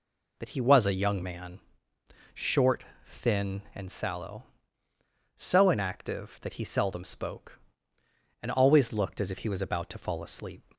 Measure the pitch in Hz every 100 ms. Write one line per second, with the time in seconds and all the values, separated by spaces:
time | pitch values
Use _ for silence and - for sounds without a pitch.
0 | _ _ _ _ - 135 120 139 101 92
1 | 98 101 90 87 90 90 _ _ _ _
2 | _ - - - - - 127 127 - -
3 | - - 120 101 98 98 - - 92 -
4 | 104 90 87 107 - _ _ _ _ _
5 | _ _ _ _ - 180 196 117 95 -
6 | - 95 104 - 98 - 110 - 101 95
7 | 90 - 90 101 - - _ _ _ _
8 | _ _ _ _ 117 123 131 151 123 107
9 | 98 - 101 92 110 95 95 87 85 -
10 | - 85 82 - 101 62 _